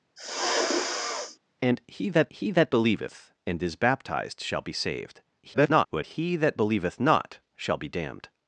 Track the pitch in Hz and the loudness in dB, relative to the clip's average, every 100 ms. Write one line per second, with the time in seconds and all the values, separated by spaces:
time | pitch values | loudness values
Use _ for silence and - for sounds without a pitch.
0 | _ - - - - - - 349 - - | _ -18 -10 -4 -2 0 0 0 -2 -6
1 | - - - - _ _ 127 123 - - | -6 -8 -10 -16 _ _ 0 0 -4 -8
2 | 202 165 151 - 202 175 156 120 113 101 | 0 2 2 -2 0 2 4 4 4 0
3 | 58 - - _ - 85 87 80 120 131 | -4 -12 -20 _ -6 -2 -4 2 0 2
4 | - 71 50 - - 73 85 82 90 65 | -4 -6 -6 -10 -6 -6 -6 -6 -4 -6
5 | 50 - _ _ - - 147 156 - 80 | -10 -18 _ _ -6 2 4 4 2 -2
6 | - - 175 175 147 - 107 110 87 - | -4 -4 -2 2 0 2 0 2 -2 0
7 | 131 123 - - _ - - 73 76 87 | 2 2 0 -16 _ -10 -4 -4 -4 -6
8 | 76 52 - _ | -8 -10 -20 _